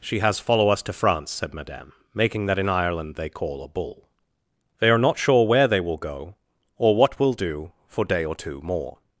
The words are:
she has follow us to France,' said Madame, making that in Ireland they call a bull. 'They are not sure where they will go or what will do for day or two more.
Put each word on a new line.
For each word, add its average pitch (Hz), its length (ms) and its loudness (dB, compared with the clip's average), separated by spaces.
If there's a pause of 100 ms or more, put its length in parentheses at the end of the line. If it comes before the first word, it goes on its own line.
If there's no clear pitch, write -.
she - 180 -4
has 104 200 2
follow 110 300 4
us 101 120 2
to 107 120 -8
France,' 82 380 0
said - 220 -8
Madame, 71 400 -14 (200)
making 107 340 0
that 95 120 0
in 98 80 0
Ireland 87 480 -2
they 80 140 -6
call 71 340 -8
a - 40 -14
bull. - 420 -10 (720)
'They 113 100 4
are 113 80 6
not 131 220 2
sure 120 280 4
where 127 200 4
they 107 120 2
will 85 180 -4
go 73 380 -10 (420)
or 110 180 4
what 127 240 2
will 135 140 2
do 80 380 -6 (160)
for - 160 -4
day 87 220 0
or 80 100 -4
two 71 280 -10
more. 80 340 -6 (220)